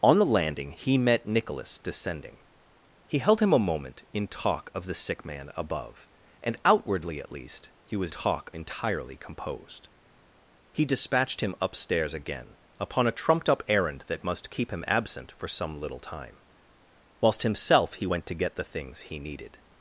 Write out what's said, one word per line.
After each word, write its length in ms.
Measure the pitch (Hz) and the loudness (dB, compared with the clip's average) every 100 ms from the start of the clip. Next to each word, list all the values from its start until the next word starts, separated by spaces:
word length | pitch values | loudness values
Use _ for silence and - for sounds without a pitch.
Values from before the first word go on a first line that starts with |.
On 140 | 110 180 | 8 8
the 80 | |
landing 460 | 185 104 78 73 71 | 6 4 2 -2 -8
he 260 | - 135 131 | -4 2 4
met 300 | 123 120 - | 4 2 2
Nicholas 500 | 110 - 67 - - | -2 0 -8 -8 -8
descending. 600 | 90 - 95 78 - - - _ _ _ _ _ | -4 -2 -4 -6 -10 -18 -20 _ _ _ _ _
He 140 | _ 143 | _ 2
held 200 | 165 220 | 4 4
him 140 | 202 | 6
a 60 | 143 | 6
moment 440 | 98 78 67 - - | 4 -2 -4 -14 -8
in 140 | 104 104 | -6 -6
talk 440 | - 107 76 - | -2 0 0 -4
of 120 | 92 | -10
the 100 | 90 | -6
sick 300 | 87 - 87 | -4 -4 -6
man 260 | - 71 69 | -8 -10 -10
above, 520 | - 78 78 58 - - _ - - | -8 -6 -6 -6 -16 -20 _ -20 -8
and 160 | 117 117 | -6 0
outwardly 560 | 175 208 - 92 80 73 | 2 2 2 -2 -2 -8
at 100 | - | -8
least 380 | 69 64 - - _ | -12 -10 -14 -14 _
he 100 | _ | _
was 180 | 101 87 | -2 -2
talk 440 | - 107 78 - | -2 -2 -2 -6
entirely 680 | 82 80 - 113 85 62 | -10 -10 -4 -2 -2 -6
composed. 720 | 67 - 78 - 64 - - - _ _ _ _ _ _ _ _ | -12 -14 -8 -8 -8 -10 -18 -18 _ _ _ _ _ _ _ _
He 100 | - | -2
dispatched 580 | 143 127 - 131 127 - | 2 2 2 2 0 -2
him 140 | 104 - | -2 0
upstairs 520 | 92 - - 85 76 | -2 -2 0 0 0
again 420 | 76 73 67 62 - _ _ | -4 -6 -8 -10 -20 _ _
upon 260 | 101 - 120 | -2 2 2
a 60 | |
trumped 360 | - - 165 - | 2 2 4 4
up 140 | 143 - | 2 4
errand 380 | 104 85 71 - | 2 2 -4 -6
that 160 | 82 | -4
must 280 | 90 87 - | -2 -4 -4
keep 200 | - 120 | -4 -4
him 140 | 90 - | -4 0
absent 460 | 113 110 - 65 - | 0 0 -8 -10 -10
for 100 | - | -4
some 320 | - 82 73 | -2 -4 -4
little 200 | 73 64 | -6 -8
time, 380 | - 78 60 - _ _ _ _ _ _ _ _ | -10 -10 -12 -18 _ _ _ _ _ _ _ _
whilst 220 | 113 - | 4 4
himself 520 | 117 101 - 165 90 | 0 2 6 6 4
he 120 | - | -2
went 200 | 92 87 - | -2 -2 -2
to 80 | |
get 200 | 82 90 | -2 -2
the 100 | - | -2
things 360 | 87 80 67 69 | -6 -8 -8 -12
he 180 | - 78 | -10 -8
needed. 400 | 73 71 57 - _ _ | -8 -10 -12 -18 _ _